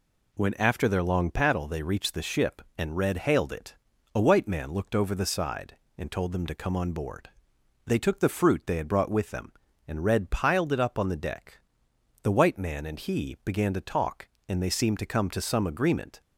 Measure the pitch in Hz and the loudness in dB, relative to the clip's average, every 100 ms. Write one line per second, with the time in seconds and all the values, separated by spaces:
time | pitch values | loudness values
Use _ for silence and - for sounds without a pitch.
0 | _ _ _ - 101 - 110 - 120 95 | _ _ _ -2 -2 2 2 4 2 2
1 | 87 90 85 - 147 107 73 80 78 101 | 2 2 2 2 2 2 -2 -4 -2 -2
2 | - 160 - - 107 - - - 80 82 | -2 -6 -4 0 0 -2 -16 -6 -4 0
3 | 95 90 - 151 71 - - - _ _ | 0 0 2 0 0 -8 -14 -20 _ _
4 | _ 107 117 196 - 87 67 92 - 107 | _ 2 4 4 2 -4 -2 -6 -2 0
5 | 98 95 92 - 76 50 - - _ - | 0 0 -2 -2 -4 -6 -12 -20 _ -12
6 | 78 95 90 90 87 78 95 92 87 80 | -6 -4 -2 -2 -4 -4 -2 -2 -2 -4
7 | 67 - - _ _ _ _ _ - 117 | -8 -10 -18 _ _ _ _ _ -2 2
8 | - 196 202 - 175 85 - 85 76 98 | 2 2 0 4 4 4 0 -4 2 2
9 | - 107 101 65 57 _ _ _ - 78 | 4 0 -2 -8 -12 _ _ _ -10 -2
10 | 92 110 90 - 135 185 160 131 123 - | 2 2 2 0 2 2 0 0 0 0
11 | 95 82 76 - - - _ _ _ _ | -2 -2 -4 -8 -14 -20 _ _ _ _
12 | _ _ 110 101 170 113 90 73 78 78 | _ _ 0 4 4 2 -6 -4 -6 -8
13 | - 185 69 - - 98 104 95 - 156 | -4 -4 -4 -6 -4 0 0 0 -2 -2
14 | 107 - - _ - 92 92 - 113 104 | -2 -6 -20 _ -4 -2 0 0 0 0
15 | 98 117 98 - - 117 95 76 151 135 | -2 -2 -2 -4 -2 0 0 0 0 0
16 | - - _ | -4 -18 _